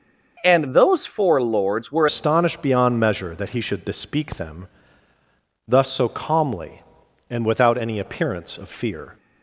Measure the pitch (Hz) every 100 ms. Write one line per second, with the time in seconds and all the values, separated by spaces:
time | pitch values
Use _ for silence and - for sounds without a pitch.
0 | _ _ _ _ 180 170 147 139 294 370
1 | - - 190 147 120 107 98 107 117 151
2 | 151 - 151 165 175 - 135 127 123 117
3 | 113 101 90 82 98 120 - 95 - -
4 | - 147 151 - 80 80 95 _ _ _
5 | _ _ _ _ _ _ - 127 131 -
6 | 120 - - 160 147 95 78 - _ _
7 | _ _ _ 120 113 110 120 120 113 107
8 | - - 156 90 80 - - - 117 80
9 | 71 - _ _